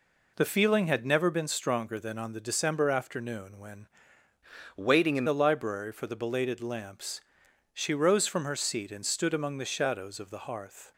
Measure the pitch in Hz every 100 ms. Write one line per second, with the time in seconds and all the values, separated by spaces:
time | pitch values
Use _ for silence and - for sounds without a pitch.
0 | _ _ _ - 151 202 214 214 170 135
1 | 120 151 175 165 151 - - 120 113 110
2 | 110 110 113 110 110 - 160 156 147 131
3 | - 127 120 113 95 101 104 104 107 _
4 | - _ _ _ - - - - 101 147
5 | 160 135 127 143 147 151 113 101 107 -
6 | 123 110 117 127 127 113 117 117 101 98
7 | - - _ _ _ _ _ - - 147
8 | 160 208 - 180 143 139 - 123 101 101
9 | 101 - 170 156 143 139 123 - 139 110
10 | 95 104 98 104 - 113 98 - -